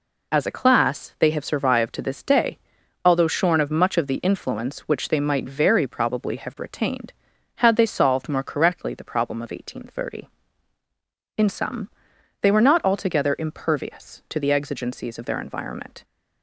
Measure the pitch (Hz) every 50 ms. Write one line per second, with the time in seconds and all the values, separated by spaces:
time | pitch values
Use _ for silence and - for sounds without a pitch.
0 | _ _ _ _ _ _ 147 151 - - - - - - 254 180 135 127 143 -
1 | - - _ _ 165 156 156 156 - - 156 143 143 131 123 117 117 117 - -
2 | 123 131 135 - - - 277 247 - - - _ _ _ _ _ _ _ _ _
3 | _ 180 175 165 170 156 - - - 175 165 156 147 143 151 160 180 190 - 180
4 | 143 135 135 - - 190 202 - - 131 113 113 117 135 - - - - 151 -
5 | - - 160 143 143 147 143 135 110 - 135 139 151 185 226 202 143 123 - -
6 | 117 117 123 123 - - - 131 - 143 - - - - - - 220 - - -
7 | - - _ _ _ _ _ _ _ _ _ - - 233 220 220 226 220 - -
8 | 160 135 127 131 - - 143 135 135 - - 143 160 175 175 _ - 123 120 -
9 | - - - 120 120 - 110 113 117 120 - - - - - 120 - - _ -
10 | - - - - - _ _ _ _ _ _ _ _ _ _ _ _ _ _ _
11 | _ _ _ _ _ _ _ - 214 202 - - - - - - 190 - _ _
12 | _ _ _ _ _ _ _ _ - 202 202 214 226 262 311 349 - 190 196 -
13 | - 185 - 151 139 147 139 - 160 156 - - - - 156 135 - - - -
14 | - - - - _ _ - 151 143 139 143 143 143 - 139 - 123 123 123 -
15 | - 120 113 - 120 120 117 107 - - - 107 110 113 - - - - - -
16 | - _ _ _ _ _ _ _